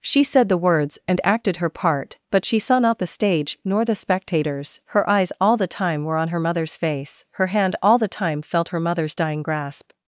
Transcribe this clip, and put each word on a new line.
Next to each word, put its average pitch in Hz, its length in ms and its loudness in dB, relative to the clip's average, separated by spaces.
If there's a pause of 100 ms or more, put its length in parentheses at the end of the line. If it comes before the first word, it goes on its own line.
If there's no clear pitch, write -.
She - 220 2
said 247 260 4
the 190 80 2
words 165 400 0 (100)
and 180 160 0
acted 202 340 0
her 170 120 -2
part, - 480 -2 (140)
but 196 140 2
she 220 140 2
saw 254 200 2
not 233 200 2
the 180 80 -2
stage 170 580 -2
nor 202 180 0
the 226 120 0
spectators; 151 920 -2
her - 220 0
eyes 196 320 2
all 220 160 4
the 208 100 0
time 160 380 -2
were 160 120 -2
on 165 120 0
her 170 100 -2
mother's 165 380 -2
face, 143 540 -4
her 185 160 0
hand 190 360 0
all 220 160 6
the 226 80 2
time 160 340 -2
felt 170 280 -2
her 170 100 -4
mother's 165 360 -2
dying 151 280 -2
grasp. 147 480 -6 (220)